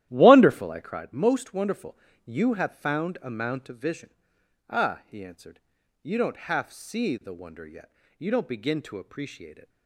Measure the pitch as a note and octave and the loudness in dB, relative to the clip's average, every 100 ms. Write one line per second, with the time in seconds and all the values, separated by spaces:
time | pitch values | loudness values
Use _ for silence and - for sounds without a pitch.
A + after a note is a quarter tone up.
0 | _ B2+ F#3+ C4+ F3+ - F2 E2 - E2+ | _ 8 12 12 10 4 -10 -10 -10 -12
1 | E2 B2 G#3+ C4 - F#3+ G3+ - - - | -10 0 0 0 -4 -6 -6 -6 -12 -18
2 | _ _ - A#2 A#3+ G3+ D3+ - D3 D3 | _ _ -10 -2 -2 0 -6 -4 -4 -2
3 | E3+ F3 C3 A2+ A#2 C3 C3 A#2+ D3 D#3+ | -4 -8 -10 -6 -6 -6 -10 -8 -8 -8
4 | - _ _ _ _ _ - A3+ D#3+ D#2+ | -14 _ _ _ _ _ -6 -2 0 -2
5 | _ G#2+ F#2 F2 - - _ _ _ _ | _ -14 -14 -16 -20 -20 _ _ _ _
6 | C#3 A3+ F#3+ - - D#3 - - - A3 | -6 -2 -2 -4 -4 -4 -4 -16 -10 -4
7 | A#3 A#2 G2 F2 F2 D#2+ D#2 E2 - _ | -4 -4 -8 -14 -14 -16 -16 -16 -20 _
8 | _ _ E3+ B3 - A#2 B2+ D#3 - G2+ | _ _ -4 -4 -4 -6 -4 -6 -6 -14
9 | - - C#3+ - D#2+ D2+ - _ | -12 -12 -12 -14 -20 -20 -20 _